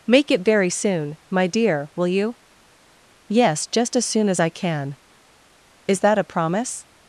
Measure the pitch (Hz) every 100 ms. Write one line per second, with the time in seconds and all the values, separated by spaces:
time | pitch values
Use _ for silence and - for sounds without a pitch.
0 | - 254 294 254 180 214 180 - 208 175
1 | 147 156 _ 185 185 220 226 147 147 -
2 | 180 190 208 240 _ _ _ _ _ _
3 | _ _ _ 214 226 156 - 220 240 247
4 | - 220 208 185 165 - 180 151 139 143
5 | _ _ _ _ _ _ _ _ - 190
6 | 202 208 175 185 160 190 254 - - _